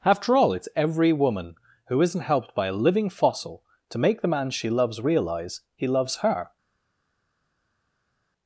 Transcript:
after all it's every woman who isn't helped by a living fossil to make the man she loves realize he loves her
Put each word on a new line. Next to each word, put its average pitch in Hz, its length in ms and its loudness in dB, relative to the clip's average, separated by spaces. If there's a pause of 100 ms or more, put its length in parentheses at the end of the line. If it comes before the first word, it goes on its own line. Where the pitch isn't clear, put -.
after 202 320 2
all 208 180 4
it's - 220 -6
every 160 380 2
woman 104 420 0 (320)
who 131 140 0
isn't 175 200 0
helped 139 340 -2
by 98 120 0
a 95 60 -4
living 185 360 2
fossil - 540 -2 (260)
to - 80 -8
make 196 240 0
the 196 60 -2
man 139 220 -2
she 117 200 -6
loves 113 320 -2
realize 92 600 -2 (140)
he 135 120 -4
loves 131 300 -2
her 185 340 -2 (1900)